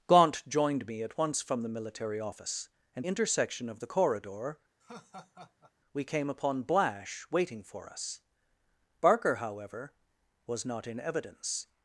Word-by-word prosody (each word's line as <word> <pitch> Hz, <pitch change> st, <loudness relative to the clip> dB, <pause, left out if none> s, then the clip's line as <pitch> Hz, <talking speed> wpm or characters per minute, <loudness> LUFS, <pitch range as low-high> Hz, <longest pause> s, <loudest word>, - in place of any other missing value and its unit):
Gaunt 170 Hz, -3 st, +9 dB
joined 145 Hz, -4 st, +2 dB
me 115 Hz, -1 st, -5 dB
at 110 Hz, -, -8 dB
once 160 Hz, -2 st, +2 dB
from 130 Hz, -3 st, -2 dB
the 115 Hz, -, -4 dB
military 110 Hz, -1 st, -5 dB
office, 105 Hz, -2 st, -5 dB, 0.3 s
and 125 Hz, -, -5 dB
intersection 195 Hz, -, +1 dB
of 110 Hz, -1 st, -10 dB
the 120 Hz, -, -7 dB
corridor, 120 Hz, -, 0 dB, 1.3 s
we 140 Hz, 0 st, -3 dB
came 145 Hz, 0 st, -1 dB
upon 140 Hz, -2 st, -1 dB
Blash 100 Hz, -, +1 dB
waiting 155 Hz, -, 0 dB
for 90 Hz, -, -13 dB
us. -, -, -6 dB, 0.8 s
Barker, -, -, +7 dB
however, 105 Hz, -3 st, -8 dB, 0.5 s
was 120 Hz, -1 st, -3 dB
not 120 Hz, -3 st, -5 dB
in 115 Hz, 0 st, -7 dB
evidence. 165 Hz, +4 st, -3 dB
120 Hz, 135 wpm, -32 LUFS, 110-150 Hz, 1.3 s, Gaunt